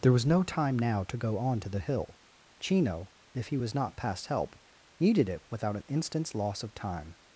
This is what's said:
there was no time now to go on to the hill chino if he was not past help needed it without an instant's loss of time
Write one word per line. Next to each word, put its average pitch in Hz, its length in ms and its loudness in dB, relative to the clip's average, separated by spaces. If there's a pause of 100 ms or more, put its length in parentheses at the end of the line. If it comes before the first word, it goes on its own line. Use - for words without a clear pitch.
there 131 100 8
was 123 140 6
no 165 160 6
time 139 380 0
now 113 240 0
to - 120 -6
go 113 220 -2
on 120 220 0
to 101 100 -8
the 98 100 -2
hill 117 400 -4 (400)
chino 98 520 0 (220)
if 120 140 -4
he 143 100 -2
was 120 180 -2
not 135 220 -2
past 101 320 -4
help 117 280 -4 (420)
needed 175 300 4
it 87 200 -6
without 107 260 -2
an 101 140 -8
instant's 156 460 -2
loss 104 280 -2
of 110 120 -12
time 82 420 -8 (180)